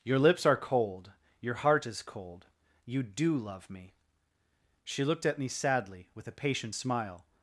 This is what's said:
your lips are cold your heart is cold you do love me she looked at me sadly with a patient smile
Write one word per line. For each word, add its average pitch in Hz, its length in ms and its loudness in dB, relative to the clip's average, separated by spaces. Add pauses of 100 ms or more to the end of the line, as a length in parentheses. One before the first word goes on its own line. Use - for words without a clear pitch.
your 131 160 2
lips 160 260 6
are 143 120 8
cold 98 540 -2 (320)
your 120 120 -2
heart 147 320 4
is 107 160 -10
cold 90 420 -14 (400)
you 127 160 -2
do 143 340 0
love 101 320 -8
me 95 280 -16 (880)
she - 200 -4
looked 160 220 0
at 147 140 2
me 135 80 -4
sadly 104 680 -2
with - 140 -14
a 117 40 -10
patient 123 440 -4
smile 110 540 -4 (160)